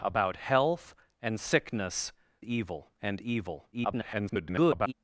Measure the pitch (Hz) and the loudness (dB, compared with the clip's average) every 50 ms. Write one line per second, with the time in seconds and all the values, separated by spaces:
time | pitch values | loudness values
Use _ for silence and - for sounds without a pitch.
0 | 95 98 87 110 98 92 90 - - - 135 131 135 160 170 - - - - _ | -2 2 2 4 2 2 0 -4 0 4 4 4 4 4 0 -2 -6 -20 -20 _
1 | _ _ _ _ - 113 110 107 - - - 147 - - - 110 98 92 - - | _ _ _ _ -4 -2 -2 -2 0 2 2 2 2 0 -4 -2 -2 -2 -4 -6
2 | - - - _ _ _ _ _ - 110 120 117 107 90 87 76 - _ _ _ | -8 -8 -12 _ _ _ _ _ -6 -4 -2 -2 -2 -4 -6 -10 -10 _ _ _
3 | - 101 101 92 107 120 120 113 95 90 80 71 - _ - 120 120 113 120 120 | -4 -4 -4 -2 -2 -2 -2 -2 -2 -4 -10 -10 -12 _ -6 -2 -2 -2 -2 -2
4 | 110 - - 104 101 98 - 101 82 - 90 - 170 170 - - 104 92 - _ | -6 -2 -2 -2 -2 0 -2 -4 -2 -2 2 4 4 4 4 2 0 -2 0 _